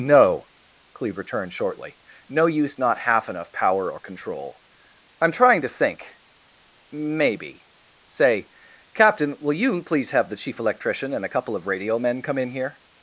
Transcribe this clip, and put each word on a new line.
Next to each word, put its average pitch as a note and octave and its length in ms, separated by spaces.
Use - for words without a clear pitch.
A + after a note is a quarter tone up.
"No," A#2+ 460
Cleve G2+ 260
returned F#2+ 340
shortly. D2+ 460
"No D#3 200
use D3+ 320
not A#2+ 260
half A2+ 240
enough F2 240
power F#2+ 400
or - 80
control. D#2 640
I'm E3 100
trying A#3 300
to C3 80
think... - 480
maybe... C#3+ 760
say, A#2+ 400
Captain, G3 440
will D3 140
you F3+ 300
please C#3+ 300
have A#2 180
the G#2 100
Chief - 180
Electrician A#2 540
and G#2 140
a - 80
couple B2 240
of F2 100
radio G2+ 320
men B2 240
come C#3 160
in B2+ 140
here?" C3 280